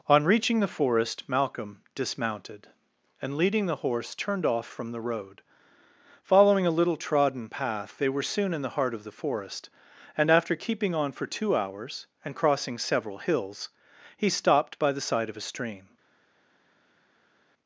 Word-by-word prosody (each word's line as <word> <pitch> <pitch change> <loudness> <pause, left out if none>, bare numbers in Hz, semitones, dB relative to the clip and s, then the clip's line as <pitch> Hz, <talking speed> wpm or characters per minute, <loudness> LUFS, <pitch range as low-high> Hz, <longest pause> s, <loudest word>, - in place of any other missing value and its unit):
On 145 0 +7
reaching 225 +4 +4
the 200 - +3
forest 120 -9 0
Malcolm 125 -6 -2 0.2
dismounted, 110 -5 -5 0.5
and 140 +2 -5
leading 195 +4 +2
the 160 -4 -1
horse 120 -3 -3
turned 200 -2 -1
off 115 0 0
from 115 -1 -9
the 115 -1 -7
road. 110 -5 -6 0.8
Following 195 0 +7
a 170 - +4
little 170 0 +2
trodden 140 -6 +1
path 105 -2 -5
they 140 - +2
were 140 +1 -2
soon 200 +3 -1
in 155 -4 -3
the 130 - -5
heart 130 -5 0
of 105 - -11
the 105 - -11
forest, - - -6 0.5
and 150 +1 +4
after 165 +1 +5
keeping 205 0 -2
on 145 -3 0
for - - -6
two 215 -1 0
hours, 100 +1 -5 0.2
and 145 - -7
crossing 140 -6 +1
several 105 -3 -1
hills, 100 0 -2 0.5
he 205 - +2
stopped 150 -4 +3
by 145 -2 +3
the 140 0 -6
side 115 -3 -1
of 110 - -10
a - - -9
stream. 105 -5 -8
140 Hz, 165 wpm, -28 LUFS, 115-170 Hz, 0.8 s, On